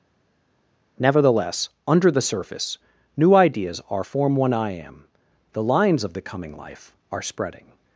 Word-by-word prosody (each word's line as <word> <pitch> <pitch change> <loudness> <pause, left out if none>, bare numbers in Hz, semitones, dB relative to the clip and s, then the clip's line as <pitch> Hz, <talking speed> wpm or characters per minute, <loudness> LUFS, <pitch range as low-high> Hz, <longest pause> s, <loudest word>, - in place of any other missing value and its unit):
Nevertheless 135 -2 +2 0.2
under 180 +4 +5
the 135 -4 0
surface - - -5 0.4
new 170 +6 +6
ideas 110 - +3
are 100 -1 -4
form 140 +7 -1
one 130 -2 +1
I 110 -3 -3
am, 80 -5 -15 0.5
the 110 - -4
lines 155 - +2
of 95 - -7
the 95 - -9
coming 80 -5 -12
life 75 - -18 0.2
are - - -6
spreading. - - -8
130 Hz, 145 wpm, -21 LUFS, 95-150 Hz, 0.5 s, new